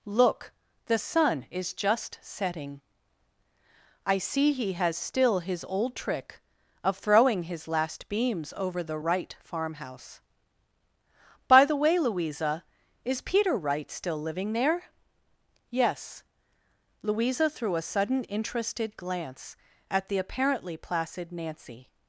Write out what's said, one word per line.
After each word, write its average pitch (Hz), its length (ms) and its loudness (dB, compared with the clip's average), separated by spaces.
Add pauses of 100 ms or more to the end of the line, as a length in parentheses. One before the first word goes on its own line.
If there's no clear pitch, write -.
Look, 220 460 2 (360)
the 226 100 2
sun 214 540 2
is 180 220 -6
just - 480 -2
setting. 147 600 -6 (1200)
I 196 140 2
see 277 340 2
he 240 220 -2
has 175 240 0
still 240 420 2
his 170 240 -4
old 220 320 -2
trick - 460 -6 (420)
of 190 140 2
throwing 214 480 6
his 165 240 -8
last 160 400 -2
beams 208 480 -2
over 180 260 -4
the 156 180 -4
Wright 165 440 -2
farmhouse. 156 800 -8 (1300)
By 262 160 10
the 285 120 0
way, 311 220 4
Louisa, 165 640 -2 (420)
is 254 180 -4
Peter 381 340 2
Wright 147 340 -2
still 156 300 -4
living 175 320 -4
there?" 294 380 0 (800)
"Yes." 240 520 -2 (800)
Louisa 240 480 0
threw 220 260 -2
a 165 160 -4
sudden 220 340 0
interested 220 760 -6
glance 180 580 -8 (340)
at 190 200 -2
the 202 80 0
apparently 190 600 -2
placid 170 540 -4
Nancy. 156 580 -8 (200)